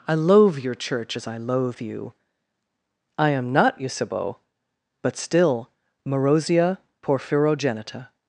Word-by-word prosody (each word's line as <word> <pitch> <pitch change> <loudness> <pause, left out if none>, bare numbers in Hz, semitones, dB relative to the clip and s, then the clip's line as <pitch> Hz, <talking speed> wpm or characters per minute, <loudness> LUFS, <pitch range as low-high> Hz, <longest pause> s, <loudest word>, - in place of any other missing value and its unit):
I 160 - +1
loathe 190 +1 +6
your 130 -2 -5
Church 120 -1 -5
as 120 - -9
I 115 0 -8
loathe 125 +1 -3
you. 110 -2 -10 1.0
I 150 0 +3
am 130 -3 -2
not 250 - +4
Ysabeau, 130 -1 -5 0.6
but - - -2
still 135 -9 +1 0.4
Marozia 155 +7 +2 0.2
Porphyrogenita." 135 -4 -1
135 Hz, 115 wpm, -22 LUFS, 125-155 Hz, 1.0 s, loathe